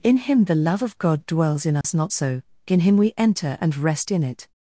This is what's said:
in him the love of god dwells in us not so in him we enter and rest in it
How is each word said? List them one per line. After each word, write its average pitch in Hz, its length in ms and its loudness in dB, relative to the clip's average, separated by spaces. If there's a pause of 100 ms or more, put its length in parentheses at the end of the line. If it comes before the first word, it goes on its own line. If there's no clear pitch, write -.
in 247 140 4
him 254 280 2
the 170 100 0
love 165 260 0
of 247 160 -6
god 160 300 -2
dwells 156 380 -2
in 151 100 0
us - 180 -4
not 156 180 -2
so 131 300 -4 (260)
in 180 140 2
him 202 140 4
we 208 220 2
enter 185 420 0
and 156 160 0
rest 151 360 -4
in 170 120 0
it 127 240 -8 (200)